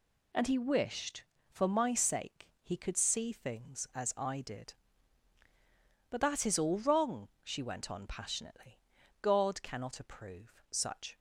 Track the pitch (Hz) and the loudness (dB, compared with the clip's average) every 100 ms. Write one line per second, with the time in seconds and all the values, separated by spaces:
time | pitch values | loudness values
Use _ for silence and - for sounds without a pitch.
0 | _ _ _ - 247 262 247 285 110 - | _ _ _ 0 2 2 4 2 2 -4
1 | - - - _ _ - 190 208 240 233 | -8 -12 -18 _ _ 0 2 4 4 2
2 | - 127 - _ - _ - 175 - 175 | 2 0 -4 _ -20 _ -6 -4 -2 2
3 | - 226 233 - 135 113 123 131 - 131 | 2 2 -2 -6 -6 -6 -10 -10 -8 -4
4 | 123 - 135 135 131 104 113 - _ _ | -4 -2 -4 -4 -8 -10 -12 -20 _ _
5 | _ _ _ _ _ _ _ _ _ _ | _ _ _ _ _ _ _ _ _ _
6 | _ 240 285 285 226 165 156 196 247 311 | _ 2 2 4 2 4 4 4 6 6
7 | 302 127 101 _ - - 117 92 - 95 | 4 -2 -8 _ -8 -6 -4 -6 -6 -8
8 | 101 - - - - - 127 - _ _ | -8 -8 -6 -6 -8 -18 -20 -20 _ _
9 | - _ 208 202 196 190 - 127 127 - | -20 _ 4 4 4 -2 -8 -6 -6 -8
10 | - - 104 90 117 - _ - - - | -14 -12 -12 -12 -16 -20 _ -4 -4 -6
11 | - - | -12 -12